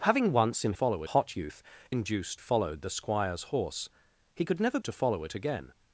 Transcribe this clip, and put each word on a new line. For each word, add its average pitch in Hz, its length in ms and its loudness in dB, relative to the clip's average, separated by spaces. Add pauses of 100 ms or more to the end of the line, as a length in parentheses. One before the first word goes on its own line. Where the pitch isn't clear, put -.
Having 226 300 4
once 117 340 4
in 104 80 2
follow 101 320 0
hot - 320 2
youth 78 260 -6 (280)
induced 107 500 -2
followed 80 460 0
the 95 60 -6
Squire's 98 540 -2
horse, - 460 -4 (440)
he 170 120 -2
could 170 160 0
never 254 240 0
to 110 80 -4
follow 104 320 0
it 80 100 -8
again. 101 380 -6 (220)